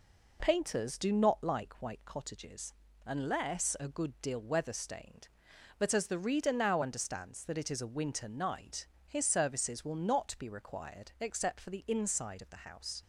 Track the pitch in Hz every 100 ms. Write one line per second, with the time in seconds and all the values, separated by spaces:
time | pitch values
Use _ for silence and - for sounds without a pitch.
0 | - - - - - 349 311 127 113 -
1 | 190 208 214 - 165 131 104 - 123 -
2 | - 143 - - - 95 - - - -
3 | - 139 139 294 165 175 - - 143 143
4 | 160 - 143 123 110 160 151 113 - -
5 | - - - _ - - - - 208 214
6 | - 175 202 285 302 247 214 175 131 120
7 | - 95 92 - - 160 147 135 117 135
8 | 151 - 104 117 180 101 - - - -
9 | - 294 - 185 147 139 - 120 151 156
10 | 180 262 - - 117 101 - 101 80 -
11 | 107 - 233 - 180 - - 190 - 226
12 | 208 - 110 95 - - - 92 - -